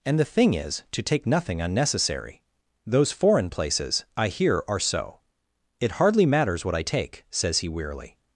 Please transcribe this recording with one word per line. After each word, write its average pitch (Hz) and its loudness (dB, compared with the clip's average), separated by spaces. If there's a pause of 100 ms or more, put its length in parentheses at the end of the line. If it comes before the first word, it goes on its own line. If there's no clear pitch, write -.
And 151 2
the 151 4
thing 220 4
is, 76 -6 (100)
to - -4
take - -2
nothing 104 0
unnecessary. 87 -2 (460)
Those 131 2
foreign 175 2
places, - -4 (120)
I 110 0
hear, 117 0
are 101 -2
so" - -4 (600)
"It 117 0
hardly 208 6
matters 131 0
what 87 -2
I 82 -2
take," 87 -6
says - -2
he 87 -4
wearily. 73 -8 (180)